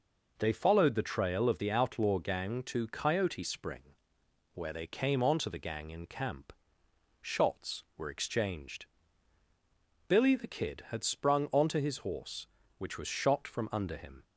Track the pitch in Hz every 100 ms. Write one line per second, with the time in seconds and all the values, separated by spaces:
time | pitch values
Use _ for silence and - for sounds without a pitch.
0 | _ _ _ _ 110 107 175 208 156 110
1 | - - 92 92 123 92 101 110 127 -
2 | 104 95 82 92 95 123 - 120 113 -
3 | 147 175 190 - 87 - 82 69 73 _
4 | _ _ _ _ _ - 80 80 82 -
5 | 139 139 127 156 107 82 85 76 78 82
6 | 85 - 135 69 - - _ _ _ _
7 | _ _ - - 151 - - - _ -
8 | 78 69 - 117 101 82 69 - - _
9 | _ _ _ _ _ _ _ _ _ _
10 | _ 196 262 262 - - 78 71 - 113
11 | - - 143 143 143 139 156 156 143 131
12 | 98 76 - - - _ _ _ 92 -
13 | 78 - 139 139 - - 110 107 95 78
14 | 71 67 _